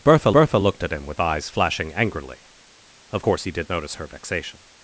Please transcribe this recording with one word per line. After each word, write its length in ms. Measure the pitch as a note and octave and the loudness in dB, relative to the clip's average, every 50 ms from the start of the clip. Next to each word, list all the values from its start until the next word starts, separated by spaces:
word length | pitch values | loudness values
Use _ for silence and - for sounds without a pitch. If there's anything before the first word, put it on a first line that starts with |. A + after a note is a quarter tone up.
| _ | _
Bertha 280 | C#3+ D#3+ D3+ - A2 | 6 6 6 6 4
bertha 280 | G2+ D3 D#3 - - G#2+ | 6 6 4 6 4 2
looked 240 | F#2+ G2+ - - | 2 2 0 0
at 100 | - E2 | -6 -6
him 140 | D#2+ D2 C#2 | -6 -8 -8
with 120 | C#2+ D2+ - | -10 -4 -2
eyes 300 | F2 E2 D#2 D2+ - - | 0 0 0 -2 -4 -6
flashing 440 | - G#2+ F#2 E2 - - E2+ D#2+ | -2 0 0 0 0 -4 -6 -6
angrily. 460 | D#2 F#2 A2+ G#2 - E2+ C#2 C2 B1 - _ - _ - _ _ _ _ _ _ - _ _ _ | -2 -2 -2 -2 -2 -6 -10 -12 -16 -18 _ -20 _ -20 _ _ _ _ _ _ -20 _ _ _
Of 140 | - G2+ | -8 -2
course 220 | - A2+ - - - | 0 0 0 0 -2
he 80 | F#2+ | -6
did 180 | D#2 F2 D#2+ - | -6 -6 -6 -4
notice 260 | F2+ E2+ D2+ D2+ - | -6 -6 -6 -8 -10
her 120 | - D#2 | -12 -12
vexation. 520 | D2 - D#2+ - - F#2+ E2+ D2+ - - - - - _ - | -14 -14 -16 -8 -6 -6 -6 -6 -10 -16 -18 -20 -20 _ -20